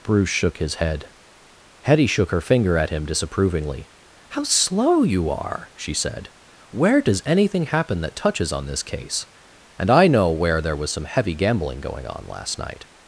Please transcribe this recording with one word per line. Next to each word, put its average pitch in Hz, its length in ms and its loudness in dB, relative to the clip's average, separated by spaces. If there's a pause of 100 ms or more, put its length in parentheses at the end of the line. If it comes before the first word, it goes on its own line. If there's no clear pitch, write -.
Bruce 101 260 4
shook - 280 0
his 78 180 -4
head. 80 340 -4 (720)
Hetty 147 260 4
shook - 240 0
her 87 100 0
finger 101 360 2
at 78 120 0
him 78 160 -4
disapprovingly. 76 840 -2 (400)
"How 294 140 -6
slow 285 600 2
you 92 260 2
are," - 460 -6
she - 180 -8
said. - 380 -6 (400)
"Where 196 300 4
does 101 240 0
anything 180 420 2
happen 131 340 -2
that 80 140 -4
touches 87 380 -2
on 71 120 -4
this 69 180 -6
case? - 440 -8 (520)
And 95 100 0
I 165 180 8
know 104 240 6
where 80 300 2
there 78 160 -2
was 73 140 -6
some 78 140 -6
heavy 87 300 -2
gambling 78 460 -2
going 69 260 -10
on 50 200 -10
last 50 320 -10
night. - 280 -10 (200)